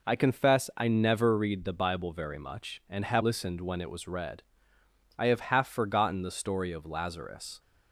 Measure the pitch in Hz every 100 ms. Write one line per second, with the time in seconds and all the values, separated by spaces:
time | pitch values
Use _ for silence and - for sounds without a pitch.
0 | - 120 135 - 139 135 - - 120 110
1 | 113 110 117 107 104 98 92 87 92 92
2 | 87 82 76 73 67 - - - _ 101
3 | 101 120 110 113 95 87 90 90 87 87
4 | - 90 82 55 _ _ _ _ _ _
5 | _ - 120 117 - 131 135 - 104 104
6 | 104 95 90 - - 95 90 82 76 78
7 | 87 85 60 - - - _ _ _